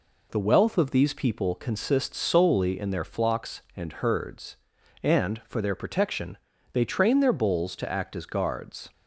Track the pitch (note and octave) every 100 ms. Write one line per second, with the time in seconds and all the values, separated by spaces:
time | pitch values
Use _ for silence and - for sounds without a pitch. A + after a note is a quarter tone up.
0 | _ _ _ A2 G2 C#3 A3 - C#3 C3
1 | C#3+ - C3 - F#2 F2+ - G#2+ - C3
2 | - - - E3+ F3+ A2 F#2 F#2 G2 F#2+
3 | E2 - A2+ A2+ - - _ - E2+ -
4 | A#2+ F#2+ - - - - _ _ _ _
5 | C#3 D#3+ F#2 A2 - A#2+ G2+ F#2+ F#2+ -
6 | G3+ - F2 G2+ _ _ _ B2 A#2 -
7 | G3+ C4+ C4+ D3+ G#2+ F2 F2+ - - F#2+
8 | F#2 F#2 - G2+ F2 B1 G1+ - - _